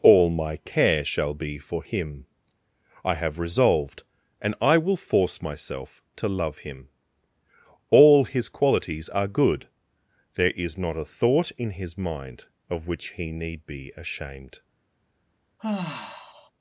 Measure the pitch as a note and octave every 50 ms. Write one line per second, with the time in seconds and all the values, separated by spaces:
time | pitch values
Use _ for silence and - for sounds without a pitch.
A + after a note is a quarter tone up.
0 | - A2+ G#2 F#2 F2 E2+ E2+ E2 D#2 D#2 D#2 - _ - - D#3 C#3 G#2 E2 D2+
1 | C#2+ - - - D#2 D2 D2 C#2+ D2 D2+ D2 C#2 - - F2 E2 - - - G2+
2 | E2+ D2+ D2 C#2+ C#2+ _ _ _ _ _ _ _ _ _ _ _ _ _ _ -
3 | - F#2 F2 D#2+ E2+ D#2+ D2 E2 E2+ E2+ F2 A#2+ B2+ A2 F2 D#2 C#2+ C#2 - -
4 | _ _ _ _ _ _ _ _ - G#2+ G#2+ _ A2 C3 D#3+ E3 D#3+ F#3 G3 E3+
5 | - - - G2+ F#2 F2 - - F2+ D#2 D2 C#2 - - C#2 C2+ C2+ - - -
6 | _ _ _ - - G2+ G2 F#2 E2+ D#2 D2 - - D2+ C#2+ C2+ C#2 - _ _
7 | _ _ _ _ _ _ _ _ _ _ _ _ _ _ - _ _ _ A#2 B2
8 | D3 D3+ D3 C#3+ C3 - - B2+ A#2 - - - C#3+ C#3 A#2+ F#2 - - D#2+ D#2
9 | D#2 - - G2+ G2+ G2 G2+ D3 D3 F#2+ D#2 C2+ - _ _ _ _ _ _ _
10 | _ _ _ _ _ _ _ - F2+ F2+ - - F2 E2+ D2+ F#2 F2+ E2+ D#2 D#2+
11 | D2+ - - - A#2+ A#2 C3+ D#3 F3 - - - A#2+ A2 F2+ F#2 F#2+ F2 - F#2+
12 | F#2 F2 D#2 C#2+ C2+ C2 B1 - - _ _ _ _ _ F2 E2 D#2+ E2+ F2 -
13 | - - - - E2+ D#2+ D#2+ D#2+ E2 E2 E2 D#2+ _ - D2 C#2 C2+ C2+ - -
14 | D#2 - - - D#2+ C#2 C#2 C2+ C2+ C2 - - _ _ _ _ _ _ _ _
15 | _ _ _ _ _ _ _ _ _ _ _ _ - A3 G#3 F#3+ F3 D#3 - -
16 | - - - - - - - - _ _ _ _